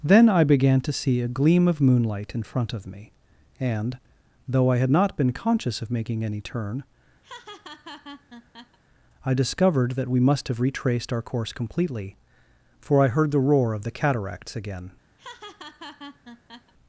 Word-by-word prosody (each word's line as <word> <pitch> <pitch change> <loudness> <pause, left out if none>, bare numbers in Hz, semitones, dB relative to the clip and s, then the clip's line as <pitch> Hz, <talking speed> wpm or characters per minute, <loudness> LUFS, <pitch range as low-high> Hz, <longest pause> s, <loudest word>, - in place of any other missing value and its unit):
Then 215 +9 +8
I 180 -6 +5
began 135 -3 +4
to 145 - -4
see 130 -3 0
a 120 - -3
gleam 155 +8 +3
of 170 -3 0
moonlight 115 -6 +1
in 115 - -4
front 115 +2 -5
of 105 -5 -9
me, 100 +3 -16 0.5
and, 125 0 -4 0.5
though 130 0 +2
I 125 - +2
had 130 +1 +1
not 190 +7 +2
been 125 -4 +1
conscious 220 - -2
of 115 - -9
making 115 -1 -4
any 105 -1 -5
turn, 115 +4 -8 2.4
I 130 -1 0
discovered 130 -1 +1
that 130 -1 -4
we 125 0 +1
must 135 +1 +2
have 125 -3 -5
retraced 125 -2 -2
our 115 - -2
course 115 -1 -6
completely, 115 - -5 0.6
for 140 -1 +3
I 135 - +5
heard 155 +5 +1
the 145 -1 +1
roar 130 -4 +3
of 105 -1 -7
the 115 - -6
cataracts 105 -12 -4
again. 95 -5 -10
125 Hz, 155 wpm, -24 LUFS, 115-140 Hz, 2.4 s, Then